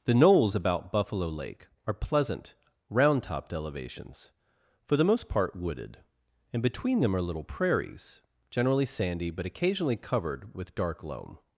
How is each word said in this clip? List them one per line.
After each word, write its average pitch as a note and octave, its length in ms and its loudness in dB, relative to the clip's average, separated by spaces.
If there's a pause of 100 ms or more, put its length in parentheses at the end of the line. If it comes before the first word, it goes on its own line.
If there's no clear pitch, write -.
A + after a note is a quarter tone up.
The A#2+ 100 4
knolls C3 400 8
about F2+ 360 0
Buffalo G2+ 360 0
Lake C#2+ 400 -8 (180)
are G#2+ 80 -2
pleasant, - 600 -2 (340)
round C3+ 320 4
topped D2+ 320 -6
elevations, D2 760 -8 (520)
for C#3+ 140 2
the D3+ 60 4
most G#3 260 2
part - 260 0
wooded, C2+ 440 -6 (540)
and A#2 100 -2
between A#3+ 380 0
them G2 160 2
are F2+ 60 0
little D#2+ 200 -4
prairies, - 800 -4 (260)
generally C3 380 2
sandy, F2 440 -2
but F2 140 -6
occasionally D#3+ 520 -2
covered D#2+ 580 -4
with F2+ 220 -10
dark F2 260 -2
loam. C2 380 -10 (160)